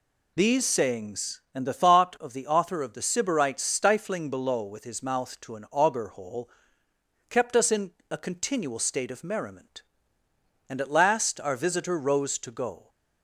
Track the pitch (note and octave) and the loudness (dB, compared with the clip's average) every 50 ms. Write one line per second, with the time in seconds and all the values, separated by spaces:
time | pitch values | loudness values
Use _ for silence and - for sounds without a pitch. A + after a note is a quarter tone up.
0 | _ _ _ _ _ _ _ D#3 F#3+ A3+ B3 C4 A#3+ - - - D3+ B2+ A#2+ A2+ | _ _ _ _ _ _ _ 2 4 4 4 2 0 0 2 2 2 2 0 -2
1 | G#2+ G#2 G2 - - - - - _ _ _ C3+ B2+ C3+ B2 - F3+ F3+ F3 F3+ | -6 -8 -8 -8 -8 -8 -10 -14 _ _ _ -6 -4 -4 0 4 6 8 8 8
2 | F3+ F3+ - - D#3+ C3+ A#2 C3+ B2+ C3+ D3+ E3+ D#3+ - F#3+ D#3+ C#3 A#2+ G#2 - | 6 4 -4 -16 -14 -12 -10 -10 -4 2 2 2 2 0 -4 -6 -6 -6 -6 -6
3 | - - - A#3+ A3 F#3 E3 D3+ C#3+ C#3 C3 - - - - - - G3+ G#3+ G#3 | -4 -2 0 0 0 2 2 2 2 2 0 -4 -4 -4 -2 2 4 4 4 2
4 | - - F#3+ F3 D#3+ C#3 B2+ C3 C3 C3 B2+ A#2 G#2+ G2 G#2 G#2 - B2 A2 - | -2 -6 -6 -6 -4 -4 -4 -2 -2 -2 -2 -2 -4 -8 -10 -14 -14 -12 -12 -8
5 | - C3 C3 C3 B2+ - - _ - - A2+ G#2+ G#2 _ - C#3+ D3 D#3+ B2+ B2 | -6 -4 -4 -4 -4 -6 -12 _ -14 -14 -14 -14 -14 _ 2 2 2 2 2 -2
6 | A2 F#2+ - - F#2 F2+ A2 A#2+ B2 _ _ _ _ _ _ _ _ _ _ _ | -8 -8 -10 -14 -14 -8 -8 -8 -10 _ _ _ _ _ _ _ _ _ _ _
7 | _ _ _ _ _ _ - A#3+ A#3+ A#3+ - A#3+ G#3+ - A3 G#3 G3+ F3 _ _ | _ _ _ _ _ _ 2 2 2 4 2 2 4 4 0 -2 -2 -8 _ _
8 | _ _ - - - F3+ F3+ F3+ - - C#4 B3+ F3+ C3+ A2+ A2 - - - C#3 | _ _ -12 -8 -6 -8 -6 -6 -4 -4 -4 -4 -4 -4 -4 -4 -4 -2 -2 -4
9 | B2+ A2+ B2+ - - E3+ G#3+ G#3+ C#3+ G#2 F#2+ F#2 _ _ _ - _ _ _ _ | -4 -4 -8 -12 -8 -6 -6 -6 -6 -8 -12 -16 _ _ _ -20 _ _ _ _
10 | _ _ _ _ _ _ _ _ _ _ _ _ _ _ C3+ B2+ C#3 C3 D3 D#3+ | _ _ _ _ _ _ _ _ _ _ _ _ _ _ -6 -6 -6 2 6 6
11 | F3+ G3 G#3+ A3 - - - - - D3 C3+ A#2+ C#3+ F3+ E3 F3 E3 F3+ F3+ D#3+ | 6 6 6 2 0 -4 -4 -4 -4 -4 -2 0 0 -2 -2 -2 -2 -2 -4 0
12 | B2+ C#3 C#3+ C#3+ C#3+ C3+ - - - B2+ A2+ C3 B2+ A2 F2 - - _ _ _ | 2 2 2 2 2 -2 -4 -6 -8 -10 -6 -6 -6 -6 -6 -10 -18 _ _ _
13 | _ _ _ _ | _ _ _ _